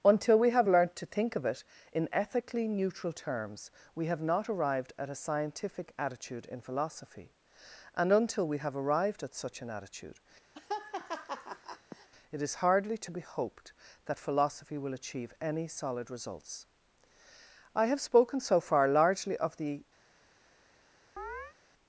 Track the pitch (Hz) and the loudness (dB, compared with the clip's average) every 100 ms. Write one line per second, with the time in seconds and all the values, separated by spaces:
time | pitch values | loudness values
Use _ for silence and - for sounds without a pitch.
0 | 202 208 - 220 240 247 208 175 175 - | 8 6 6 6 8 4 6 6 4 -2
1 | 160 - 233 - 120 123 - - _ - | -6 -2 -2 -2 -4 -4 -12 -20 _ -2
2 | 160 185 202 247 - 240 220 202 190 - | 0 -2 -2 -4 -4 -4 -2 -2 -2 -4
3 | 175 156 - 123 107 104 - _ - - | -8 -8 -6 -6 -6 -10 -18 _ -16 -6
4 | 165 160 160 180 214 196 143 135 131 - | -4 -2 0 -2 -2 -2 0 0 -4 -10
5 | 139 139 - 151 151 - 196 - 165 - | -8 -8 -4 -2 -4 -6 -8 -8 -12 -6
6 | 139 127 - 120 - 123 127 131 160 - | -6 -6 -10 -10 -10 -12 -6 -4 -4 -6
7 | - - 85 _ _ _ - - - - | -18 -18 -20 _ _ _ -20 -20 -10 -2
8 | 175 208 233 - 165 147 147 135 139 151 | 4 6 4 0 -2 -2 -4 -4 0 2
9 | 202 202 135 - 127 - 120 107 95 - | 0 -4 -10 -8 -10 -8 -8 -8 -10 -14
10 | 78 - _ - _ 302 _ 427 427 381 | -16 -16 _ -20 _ -20 _ -8 -6 -12
11 | - 330 - - - - - - _ - | -8 -12 -8 -12 -12 -16 -14 -16 _ -20
12 | - - _ 147 143 - 180 190 202 220 | -20 -20 _ -6 -6 0 4 4 2 -8
13 | - 175 - - 120 - - _ - - | -8 -12 -8 -4 -4 -6 -20 _ -20 -16
14 | - 147 - 143 147 - - 147 139 131 | -8 -6 0 2 2 0 -10 -8 -6 -8
15 | - 135 117 - 160 160 165 - 143 120 | -8 -8 -10 -6 -4 -4 -6 -6 -6 -6
16 | 117 123 - 85 - - - _ _ _ | -8 -10 -10 -12 -12 -16 -16 _ _ _
17 | _ _ - - - - _ 214 226 277 | _ _ -20 -20 -20 -20 _ 0 2 0
18 | - 240 240 269 - 175 - 151 135 147 | 6 6 6 0 2 2 4 4 6 6
19 | 170 190 196 175 156 - 147 143 - _ | 4 2 -4 -2 -4 -4 -8 -8 -12 _
20 | _ _ _ _ _ _ _ _ _ _ | _ _ _ _ _ _ _ _ _ _
21 | _ 381 427 480 554 _ _ _ | _ -14 -10 -10 -12 _ _ _